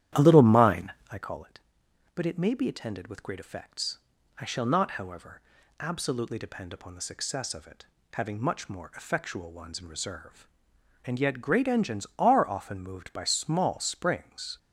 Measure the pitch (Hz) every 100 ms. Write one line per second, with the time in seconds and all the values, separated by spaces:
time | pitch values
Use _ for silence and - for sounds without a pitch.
0 | _ - 147 165 113 110 113 90 92 -
1 | - 101 - 78 - - _ _ _ _
2 | _ - 165 165 185 254 254 - 117 95
3 | 90 101 - 92 - 90 - - - -
4 | _ _ _ - 120 - 117 170 190 -
5 | 92 85 - - _ _ _ _ 156 170
6 | - 123 117 113 101 - 90 95 92 90
7 | - - - 139 123 80 78 - - _
8 | _ - 107 104 135 - - 95 78 -
9 | - 165 - 98 85 85 82 85 85 78
10 | 104 87 - - - _ _ _ _ _
11 | - 123 139 127 120 196 262 240 190 107
12 | - - 196 262 - 98 - 98 92 92
13 | - 98 85 - - 165 160 - - -
14 | 175 120 - - - - _